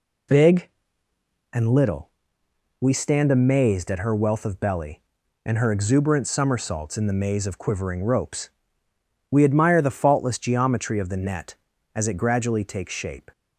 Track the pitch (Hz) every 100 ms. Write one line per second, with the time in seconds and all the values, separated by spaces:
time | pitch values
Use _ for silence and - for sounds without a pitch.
0 | _ _ _ 143 160 180 - _ _ _
1 | _ _ _ _ _ 120 113 135 127 73
2 | - _ _ _ _ _ _ _ 131 131
3 | - 147 147 131 127 139 123 95 87 92
4 | 113 107 107 107 110 95 104 90 76 -
5 | _ _ _ _ - 113 120 104 101 139
6 | 147 147 110 - 139 120 - 82 78 -
7 | 107 98 101 101 98 90 - 98 95 90
8 | 101 123 78 - - _ _ _ _ _
9 | _ _ _ 143 143 147 165 170 139 -
10 | 143 143 127 113 - 123 131 117 - 107
11 | 90 95 98 90 - - _ _ _ 113
12 | 107 90 117 123 117 110 101 101 87 -
13 | 87 69 - _ _